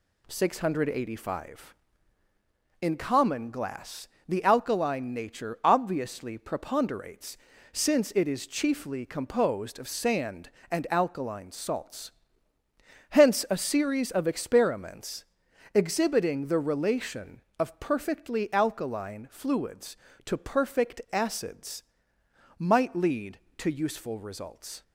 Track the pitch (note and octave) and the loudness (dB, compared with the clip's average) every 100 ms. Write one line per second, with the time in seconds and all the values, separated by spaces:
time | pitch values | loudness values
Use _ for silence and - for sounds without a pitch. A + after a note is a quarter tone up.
0 | _ _ - - F#3 - D#3+ D#3 D3 C3 | _ _ -14 -2 -2 0 -2 0 0 0
1 | A2+ A2 G#2+ F2+ D2+ D2 - _ _ _ | -4 -6 -6 -6 -8 -18 -20 _ _ _
2 | _ _ _ _ _ _ _ _ F3 D#3 | _ _ _ _ _ _ _ _ -2 -2
3 | - B3+ B3 C3 A#2 B2 G#2+ - - - | 2 4 4 0 -6 -6 -6 -6 -14 -16
4 | - _ - F3+ F3+ A#3 A#3+ G3+ D3+ C3+ | -18 _ -4 2 4 4 4 0 0 -2
5 | B2+ B2 A2 - A2 - D#3+ C4 A3+ E3+ | -4 -6 -6 -8 -8 2 4 6 4 -4
6 | B2 - B2+ A2 - D3+ - C#4 A#3+ A2 | -4 -8 -10 -10 -6 -6 -2 0 0 -4
7 | F2+ - - - - - - - - D4 | -8 -14 -16 -16 -20 -20 -12 -2 2 2
8 | G#3 G3+ D#3 C3+ - - D4 C#4+ D3 C3+ | 2 0 2 -2 -6 -2 0 0 -4 -6
9 | A#2+ D3+ C3 A#3+ G3+ G2+ A2+ - D#3+ - | -6 -6 -4 2 2 2 -6 -10 -10 -2
10 | A#3+ G#3+ A#2 F#2 - - - E3+ - F3 | 0 0 -2 -8 -16 -20 -6 -4 0 2
11 | F3+ D#3+ B2 G#2 F#2 - - B2+ - - | 2 -2 -6 -6 -10 -10 -4 -4 -6 -16
12 | - _ _ _ _ _ _ _ _ - | -16 _ _ _ _ _ _ _ _ -20
13 | _ C#4+ C#4 G3+ - F#3+ - D4 D4 C4+ | _ 8 8 8 -2 -2 2 2 2 0
14 | B3 F#3+ E3 - - A#3+ G#3+ A2 F2 - | 0 0 0 -4 4 4 4 0 -10 -14
15 | - - _ _ _ _ - G#3 E3+ - | -14 -14 _ _ _ _ 2 2 2 2
16 | D#4+ C#4 F3 C#3 C#3 E3 D3 C#3+ F3+ B3 | 4 4 2 -2 2 2 2 0 2 0
17 | - A2+ F#2 G2 _ - D#3+ - - D4 | -4 -10 -12 -18 _ -4 -4 -4 -2 0
18 | D4 D#4 - A3+ G#3 G3+ A3 A3 C#3+ A2 | 0 -4 -2 -2 0 4 2 2 -4 -4
19 | G2 G#2 A2+ - C4+ B3+ B2 F#2 - - | -6 -10 -14 -8 -2 0 -2 -8 -18 -18
20 | - - - E3+ - C4+ C4+ - A#3+ - | -20 -18 -6 -4 0 0 2 0 0 -4
21 | - F#3+ A3+ - - F#2+ - - _ _ | -4 -2 -2 -4 -8 -12 -12 -14 _ _
22 | _ _ _ _ _ _ E3+ A#3 B3+ F3 | _ _ _ _ _ _ 4 6 6 2
23 | F3+ B2 G2+ F2 _ - E3 C#3 D3+ - | 2 2 -4 -12 _ -2 -2 0 -4 -4
24 | A#2+ A2 G2+ F#2+ F2+ - - - _ | -8 -6 -8 -8 -10 -12 -16 -16 _